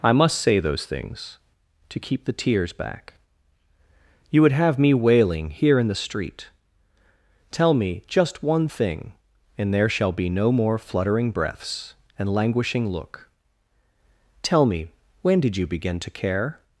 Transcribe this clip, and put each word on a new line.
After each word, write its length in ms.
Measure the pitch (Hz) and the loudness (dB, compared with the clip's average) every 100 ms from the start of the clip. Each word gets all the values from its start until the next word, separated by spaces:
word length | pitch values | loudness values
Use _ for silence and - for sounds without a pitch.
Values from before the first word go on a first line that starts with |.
"I 100 | 117 | 4
must 260 | 123 160 - | 4 4 2
say 200 | - 101 | 2 2
those 260 | 82 69 | 2 -4
things 520 | - 67 - - - - _ _ _ _ _ | -6 -8 -8 -12 -16 -18 _ _ _ _ _
to 100 | - | -12
keep 260 | - 131 | -6 -4
the 80 | - | -4
tears 400 | 117 - 104 87 | -4 0 0 -2
back. 420 | - 55 - - _ _ _ _ _ _ _ _ _ _ _ _ | -6 -10 -10 -18 _ _ _ _ _ _ _ _ _ _ _ _
You 120 | 151 | 4
would 120 | 156 | 4
have 260 | 135 170 135 | 4 2 4
me 140 | 143 | 4
wailing 560 | 131 117 120 101 80 78 | 4 6 6 4 0 -6
here 280 | - 151 135 | -2 2 4
in 100 | 113 | 2
the 80 | |
street. 520 | 98 - 104 87 - - _ _ _ _ _ _ _ _ _ _ | -2 -6 -8 -8 -12 -20 _ _ _ _ _ _ _ _ _ _
Tell 220 | - 165 | 0 2
me 300 | 139 95 90 _ | 2 0 -4 _
just 340 | 185 170 - | 0 0 -2
one 260 | 147 160 156 | -2 0 -2
thing, 440 | - 104 78 - - _ _ _ - | -2 -4 -4 -10 -18 _ _ _ -6
and 160 | 101 | -2
there 160 | 101 110 | 2 0
shall 240 | - 98 | 0 -2
be 160 | 90 90 | -2 -2
no 220 | 90 110 | 0 0
more 260 | 127 110 110 | 2 0 -2
fluttering 540 | - 92 95 110 120 | -4 -4 0 0 -2
breaths 640 | 95 78 - - - - - _ - | -2 -4 -6 -12 -12 -14 -20 _ -8
and 160 | 98 | -4
languishing 540 | 101 113 117 117 127 110 | 0 0 -2 -2 -4 -4
look. 420 | 87 - - - _ _ _ _ _ _ _ _ _ _ _ | -6 -10 -20 -20 _ _ _ _ _ _ _ _ _ _ _
Tell 240 | - 165 | 0 2
me, 220 | 131 85 80 _ _ _ | 4 0 -8 _ _ _
when 180 | 180 185 | 0 2
did 160 | 135 95 | 0 -2
you 100 | 87 | -4
begin 320 | 85 92 87 | -4 -4 -6
to 100 | - | -8
care?" 520 | - 98 95 127 - _ _ | -6 -4 -4 -6 -10 _ _